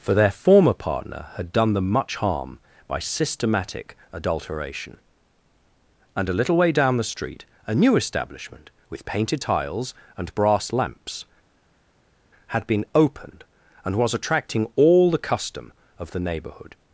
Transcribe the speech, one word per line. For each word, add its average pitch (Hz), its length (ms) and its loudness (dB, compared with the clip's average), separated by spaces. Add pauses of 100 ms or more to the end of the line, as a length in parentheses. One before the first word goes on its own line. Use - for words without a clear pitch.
For 98 140 0
their 104 160 4
former 180 420 6
partner 71 540 -6 (100)
had 87 140 -8
done 110 220 2
them 95 180 0
much - 240 -2
harm 69 420 -2 (300)
by - 120 -4
systematic - 960 -4 (160)
adulteration, 78 840 -6 (1200)
and 95 140 -2
a 90 40 0
little 123 220 0
way 170 160 4
down 135 240 2
the 117 80 -2
street - 400 -10 (220)
a 107 80 -4
new 208 240 4
establishment, - 720 -6 (180)
with - 160 -12
painted 110 380 -2
tiles 90 560 -4 (200)
and 90 200 -8
brass 104 360 2
lamps, - 540 -6 (1200)
had 110 180 -4
been 104 200 0 (100)
opened, - 480 0 (420)
and 95 100 -2
was 117 200 0
attracting 117 500 -2 (100)
all 175 360 6
the 160 120 -2
custom - 500 -6 (260)
of 87 100 -8
the 92 100 -4
neighbourhood. 80 560 -6 (180)